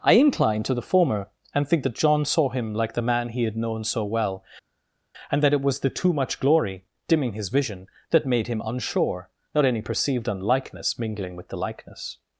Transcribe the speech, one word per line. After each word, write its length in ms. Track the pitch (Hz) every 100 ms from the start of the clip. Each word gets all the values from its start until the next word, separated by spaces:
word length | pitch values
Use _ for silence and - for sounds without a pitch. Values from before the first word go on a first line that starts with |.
I 100 | 139
incline 500 | 190 294 - 127 107
to 100 | 110
the 80 | 123
former, 480 | - 185 160 107 98 _ _
and 140 | 143 143
think 180 | 165
that 120 | 127
John 300 | - 151 151
saw 240 | 147 - 139
him 240 | 123 113
like 200 | 107 117
the 80 | -
man 300 | 117 120 120
he 140 | 117
had 120 | 113 110
known 280 | 113 110
so 200 | 107 120
well, 400 | 104 113 104 95 _ - _ _ _ _ _ - -
and 120 | 147
that 100 | 143
it 80 | 139
was 180 | 139 131
the 100 | 135
too 240 | - 185
much 260 | 151 131 -
glory, 460 | 135 160 107 95 _ _ -
dimming 260 | 160 127
his 160 | 104 98
vision, 380 | 127 143 92 92 _ _
that 160 | 165 131
made 200 | 123 110
him 140 | 110
unsure, 640 | 110 123 - 190 139 90 92 _ _
not 100 | 151
any 160 | 135 117
perceived 460 | 107 110 - 127 110
unlikeness 720 | 95 98 131 - - - -
mingling 360 | 110 104 92
with 140 | 90 -
the 80 | 92
likeness. 600 | 98 110 - - - - _